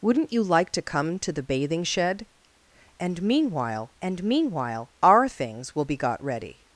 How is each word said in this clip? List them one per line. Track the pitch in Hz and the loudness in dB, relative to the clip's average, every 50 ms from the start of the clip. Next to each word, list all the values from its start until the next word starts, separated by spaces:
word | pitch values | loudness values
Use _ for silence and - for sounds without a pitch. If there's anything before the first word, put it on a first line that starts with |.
Wouldn't | 185 220 240 285 320 - 233 | 2 2 2 2 0 0 0
you | 233 | -2
like | 214 185 175 165 180 - | 2 4 4 2 2 2
to | - 180 | -4 -6
come | - - - 147 147 160 175 190 | -6 -2 -2 -2 0 0 -4 -4
to | - - | -4 -4
the | 160 151 135 | -4 -6 -4
bathing | - 135 131 143 143 165 170 175 | -2 -2 0 0 -2 -2 -2 -2
shed? | - - 190 175 180 196 202 220 _ _ _ _ _ _ _ _ _ _ - - _ _ - | -2 0 0 0 0 -2 -4 -10 _ _ _ _ _ _ _ _ _ _ -20 -20 _ _ -6
And | 180 180 180 170 | -4 -4 -2 -2
meanwhile | 185 208 247 302 320 254 170 143 123 113 110 107 110 - _ _ | 0 2 2 2 2 0 -2 -2 -4 -4 -4 -6 -8 -10 _ _
and | - 185 185 175 | -6 -6 -6 -4
meanwhile | 185 214 254 311 330 269 175 143 127 120 113 113 117 - _ _ | -2 0 0 2 0 0 -2 -4 -4 -4 -6 -8 -8 -12 _ _
our | - 180 202 226 262 | 8 8 8 8 6
things | 262 - - 135 117 110 117 131 - - | 2 -2 -4 -6 -6 -6 -10 -12 -6 -4
will | 151 147 | -4 -2
be | 139 151 | -2 -2
got | 135 147 123 113 - | -2 -2 -2 -2 -2
ready." | 139 139 123 113 110 80 - _ _ _ _ | -6 -6 -6 -6 -8 -12 -16 _ _ _ _